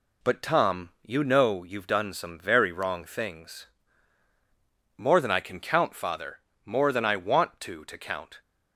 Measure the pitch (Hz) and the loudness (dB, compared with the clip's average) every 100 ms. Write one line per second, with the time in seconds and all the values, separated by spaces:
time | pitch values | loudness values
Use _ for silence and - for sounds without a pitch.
0 | _ _ - 123 - 156 104 90 87 _ | _ _ -2 -2 2 4 4 0 -8 _
1 | - 131 143 135 120 95 87 101 92 104 | -6 -4 4 4 4 0 -6 -12 -2 -2
2 | 104 92 87 85 90 123 98 87 95 87 | -2 -8 -12 -8 2 4 4 0 -4 -4
3 | 85 - 110 82 82 - - _ _ _ | -8 -8 -8 -10 -18 -18 -20 _ _ _
4 | _ _ _ _ _ _ _ _ _ - | _ _ _ _ _ _ _ _ _ -6
5 | 113 175 127 92 - 90 - 160 165 - | 4 4 4 -2 -2 -12 0 0 0 -4
6 | 92 80 71 - _ _ - 120 143 123 | -6 -6 -8 -14 _ _ -4 0 2 2
7 | 113 101 90 143 175 _ - 82 - 87 | 0 0 2 0 0 _ -14 -12 -14 -16
8 | - 82 73 - _ _ _ | -8 -8 -10 -20 _ _ _